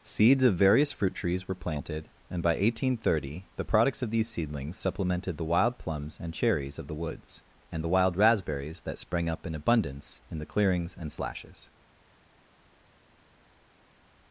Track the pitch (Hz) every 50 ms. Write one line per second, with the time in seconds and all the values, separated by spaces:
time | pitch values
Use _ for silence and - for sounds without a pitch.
0 | _ - - - 107 117 139 135 131 120 95 85 98 95 104 131 147 147 - -
1 | 104 92 - - - 87 90 92 - - 92 - - 85 78 73 73 - 78 80
2 | 78 - - _ - _ 90 87 82 85 80 - 95 113 113 - 135 131 127 110
3 | - 98 82 76 69 69 73 90 95 _ _ - 101 - - 107 117 139 - -
4 | 127 107 110 113 110 - - - 80 73 73 71 67 76 90 - - 90 - -
5 | 95 90 90 87 - 95 82 78 82 78 82 85 101 123 123 - - 87 78 73
6 | 73 76 - - 87 85 82 - 127 117 95 76 69 69 - - 73 73 78 76
7 | 85 73 65 - - - - - _ _ _ - _ _ - 82 80 82 90 92
8 | 92 92 85 87 104 113 117 104 87 - 73 69 69 76 80 - _ 80 69 -
9 | - _ - 87 85 82 80 - - 90 78 78 - 117 120 117 87 73 67 69
10 | - - - - _ - - 78 76 - - 104 104 95 90 90 85 85 - -
11 | 85 78 - - 71 57 - - - - - - - - _ _ _ _ _ _
12 | _ _ _ _ _ _ _ _ _ _ _ _ _ _ _ _ _ _ _ _
13 | _ _ _ _ _ _ _ _ _ _ _ _ _ _ _ _ _ _ _ _
14 | _ _ _ _ _ _